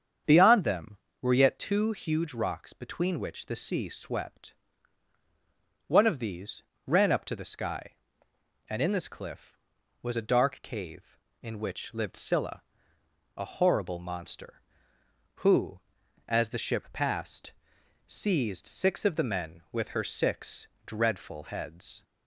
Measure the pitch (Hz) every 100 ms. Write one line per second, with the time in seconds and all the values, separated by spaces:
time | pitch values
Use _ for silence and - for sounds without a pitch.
0 | _ _ - 156 196 233 131 90 85 101
1 | _ _ 123 127 131 - - 202 220 214
2 | - 156 165 117 98 82 - - - -
3 | 180 160 92 - - 120 - 170 92 -
4 | - 113 - _ - _ _ _ _ _
5 | _ _ _ _ _ _ _ _ _ 165
6 | 220 143 113 87 101 - _ _ - 170
7 | 202 123 - 101 98 - 92 82 - _
8 | _ _ _ _ _ _ _ 110 156 202
9 | - - 92 80 - _ _ _ _ _
10 | 120 117 110 123 139 - - 113 85 80
11 | _ _ _ _ 117 110 104 - - 113
12 | 104 - - 165 104 - _ _ _ _
13 | _ _ _ - 98 - 180 123 92 87
14 | 90 87 85 - - _ _ _ _ _
15 | _ _ _ - 196 165 87 95 _ _
16 | _ _ - 113 113 117 - 113 - -
17 | 143 92 - - - _ _ _ _ _
18 | _ - 214 170 113 92 - - 190 -
19 | 202 160 131 95 80 82 _ 117 110 117
20 | 101 - 117 98 - - - _ - 107
21 | 113 104 - 78 - 101 78 85 - -
22 | _ _